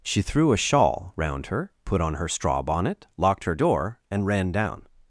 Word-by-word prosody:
She 100 - +1
threw 145 +10 +3
a - - +4
shawl 95 -10 +3
round 70 -4 -4
her, 175 +7 -4
put 95 -3 0
on 80 -1 -1
her - - -4
straw 70 - 0
bonnet, - - -2
locked 95 +1 +2
her 85 - -1
door, 105 +7 +1
and 100 0 -2
ran 95 -2 +1
down. 105 +3 -3
95 Hz, 200 wpm, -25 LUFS, 85-105 Hz, -, a